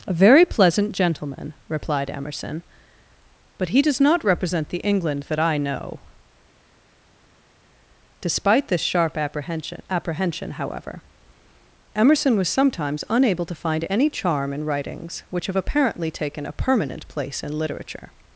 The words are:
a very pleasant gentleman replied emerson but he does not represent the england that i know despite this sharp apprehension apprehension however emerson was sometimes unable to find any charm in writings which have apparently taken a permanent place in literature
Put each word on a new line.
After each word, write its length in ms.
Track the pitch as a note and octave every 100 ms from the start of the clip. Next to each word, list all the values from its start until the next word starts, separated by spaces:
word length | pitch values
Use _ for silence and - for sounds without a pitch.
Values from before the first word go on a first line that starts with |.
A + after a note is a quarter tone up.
| -
a 60 |
very 320 | E3 G3 C#4+
pleasant 480 | F4 - F#3 F#3 G3+
gentleman 600 | - F3 D#3+ C#3+ C3+ D3 - -
replied 420 | D#3 - C#3+ C#3
emerson 540 | - C#3 - - D#3 - - _ _ _ _ _ _ _ -
but 120 | F3+
he 140 | A3+
does 180 | D4+ -
not 220 | C#4 E4+
represent 460 | G#3+ F3 F3 F3 D3+
the 100 | F3
england 460 | G3+ G3+ E3 C#3+ -
that 100 | D3+
i 200 | E3 D3+
know 400 | C#3+ C#3 - - - - _ _ _ _ _ _ _ _ _ _ _ _ _ _ _ _ _ _ _ _
despite 480 | F3 - G3 A#3+ C#4
this 140 | F3
sharp 340 | - F3 E3 D#3
apprehension 680 | D3 D#3 C#3+ E3 - - -
apprehension 640 | F3+ - D#3 F#3 - -
however 500 | C#3+ C#3 B2 - - - _ - _ _ _ _ _ _ G#3+
emerson 400 | A#3+ D4+ C#4 G#3+
was 140 | F3+
sometimes 540 | - C4+ - D3 D3 -
unable 360 | A#3+ C4 F3 E3+
to 80 |
find 320 | E3+ E3 D#3 -
any 220 | G3+ D4+
charm 420 | - F#3+ D3 C#3
in 120 | C#3
writings 600 | D3+ C#3+ C#3+ C#3+ E3 - -
which 160 | F3+ -
have 100 | F#3
apparently 540 | - D4 C4 - D#3+
taken 360 | - D3 D3+ C#3+
a 60 |
permanent 560 | - - B3+ C#3+ - -
place 360 | D#3 C3 -
in 140 | C#3+ D3+
literature 540 | D#3 - - - - - -